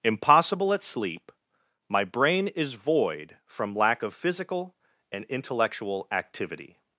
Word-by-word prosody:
Impossible 165 - +5
at 200 0 -1
sleep. 100 - -5 0.6
My 100 0 +2
brain 140 - +2
is 155 -8 -3
void 115 - -1
from 100 -1 -6
lack 110 +2 +3
of - - -5
physical 180 +1 -4 0.4
and 100 +2 -8
intellectual 115 -6 -3
activity. - - -6
135 Hz, 120 wpm, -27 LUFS, -, 0.6 s, Impossible